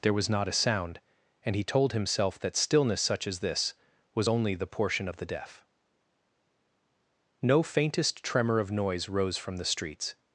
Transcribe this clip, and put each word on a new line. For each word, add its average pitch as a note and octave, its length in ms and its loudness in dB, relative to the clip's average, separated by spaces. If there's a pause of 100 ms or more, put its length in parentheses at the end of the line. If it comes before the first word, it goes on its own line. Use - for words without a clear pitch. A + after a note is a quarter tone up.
There G#2+ 120 4
was G2+ 160 0
not G2+ 180 2
a - 60 -4
sound, F#2 460 0 (440)
and G#2 120 -2
he G2+ 80 0
told C3+ 300 2
himself G2+ 460 -2
that - 160 -4
stillness C3 460 2
such - 260 -2
as F#2 120 -6
this F2 340 -2 (420)
was A2 140 2
only A2+ 280 2
the F#2 120 -6
portion G2 420 -2
of F2 100 -6
the F2 100 -8
deaf. - 380 -10 (1800)
No C3+ 220 6
faintest - 640 0
tremor A#2 340 2
of G2+ 140 0
noise G2 360 0
rose F#2+ 280 0
from F#2 200 -6
the F2 80 -6
streets. - 520 -4 (180)